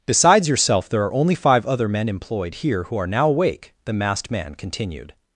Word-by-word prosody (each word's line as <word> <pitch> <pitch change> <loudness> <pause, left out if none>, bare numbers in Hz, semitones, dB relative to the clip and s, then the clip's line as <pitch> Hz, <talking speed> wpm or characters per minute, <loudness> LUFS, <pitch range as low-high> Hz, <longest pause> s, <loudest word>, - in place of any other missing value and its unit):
"Besides 175 0 +6
yourself 105 -8 +2
there 105 -3 0
are - - -5
only 155 +7 +2
five 130 -7 +3
other 125 -4 -1
men 105 +2 -2
employed 95 -2 -7
here 130 - -3
who 115 - -7
are 95 - -3
now 125 +12 +1
awake," 160 +5 -2
the 115 - -6
masked 100 0 -3
man 80 -10 -6
continued. 95 -4 -9
110 Hz, 200 wpm, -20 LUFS, 95-140 Hz, -, Besides